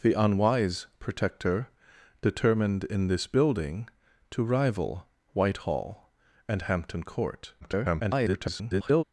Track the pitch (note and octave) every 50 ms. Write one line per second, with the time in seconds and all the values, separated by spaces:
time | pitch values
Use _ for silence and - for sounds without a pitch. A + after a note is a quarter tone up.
0 | - A2+ - G#2 G#2+ G#2 G2+ G2 G#2 A2 B2+ B2+ G#2+ F#2 F2+ - - _ _ _
1 | - - - - - F#2 - _ - F2+ F2+ G#2 B2+ - _ _ _ - - -
2 | - _ _ _ - G#2+ - - - A#2 A2+ A2 G#2+ G2+ G2 F#2+ - - G#2+ G2
3 | F#2+ F#2 F#2 F2 - - - C3 D3+ D#3 B2 E2+ D#2 D2 D#2 G2+ A#2 - _ _
4 | _ _ _ _ _ _ - - A#2 A2+ B2 C3 C#3 C3 G#2 F#2+ D#2+ G1+ - F2
5 | - _ _ _ _ _ _ G2 F#2+ G2+ F#2+ - - - D#2 B1 - - - -
6 | _ _ _ _ _ _ _ _ _ - A2 F#2+ F2 - F#2+ F2 D#2+ - - F2
7 | - - - - G#2+ - - - - - _ _ - - - G2 - - E2+ D#2+
8 | - G2+ A#2 C#3 A#2+ G2 F#2+ - - - - - G#2+ A#2 - G3 - - C#3 E3
9 | D#3+ _